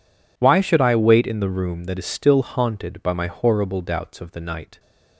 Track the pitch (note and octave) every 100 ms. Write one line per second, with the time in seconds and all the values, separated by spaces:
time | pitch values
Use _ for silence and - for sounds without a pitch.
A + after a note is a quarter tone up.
0 | _ _ _ _ B2+ E3+ F#3+ D#3 B2+ A#2
1 | A2 A2+ A#2+ A2 G2 F#2 F2+ E2+ F2 F#2
2 | - - D3 C#3 - - A#2+ G#2+ - F2
3 | F2+ F2 F2 - A#2+ G#2+ G2 F#2+ F2 E2
4 | E2+ - F2 E2 E2+ D#2+ D2 - _ _
5 | _